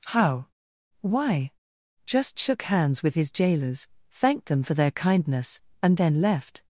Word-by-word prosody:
"How? 145 - +1 0.5
Why, 200 - -1 0.5
just 265 +2 +1
shook 265 -3 +1
hands 160 -9 +1
with 155 -3 0
his 155 -4 0
jailers, 145 -8 0 0.2
thanked 270 +3 0
them 140 -4 0
for 145 - -2
their 145 -2 +2
kindness, 150 -7 0 0.2
and 180 -1 +4
then 165 -4 +2
left." 190 -10 -1
165 Hz, 140 wpm, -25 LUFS, 140-200 Hz, 0.5 s, and